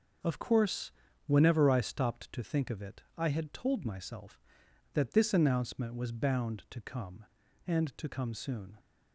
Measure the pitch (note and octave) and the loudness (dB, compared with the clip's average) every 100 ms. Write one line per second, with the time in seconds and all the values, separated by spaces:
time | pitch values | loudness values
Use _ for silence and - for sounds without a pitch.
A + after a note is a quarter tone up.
0 | _ _ E3+ - - A3+ G#3 - - _ | _ _ -4 -4 2 4 4 -2 -10 _
1 | _ _ - C#3+ D#3+ D#3 C#3+ B2+ - - | _ _ 2 6 6 6 6 4 0 -2
2 | A#2+ - - - A2+ C#3+ B2+ G#2 G2+ - | -2 -2 -10 -10 -4 -2 -2 -6 -8 -14
3 | _ - E3 D3 D#3 - C4 C4 B2+ F#2+ | _ -4 -2 -2 -6 -6 -2 -2 -4 -6
4 | - G#2 G2 - _ _ _ _ _ - | -8 -12 -12 -20 _ _ _ _ _ -2
5 | C3 G#3+ A3 F3+ D3 B2+ B2 - A#2 A#2+ | 2 2 4 4 4 4 -2 -6 -6 -4
6 | A#2+ A#2 C#3 B2+ A#2 A2 - A#2+ - B2+ | -6 -2 0 0 -2 -6 -10 -14 -8 -8
7 | F#2+ F#2 - _ _ _ - E3 D#3 - | -8 -12 -20 _ _ _ -2 0 0 -4
8 | D3 - A#2+ A2+ - A#2 F#2+ G#2 _ _ | -8 -4 -4 -6 -6 -8 -8 -16 _ _
9 | _ | _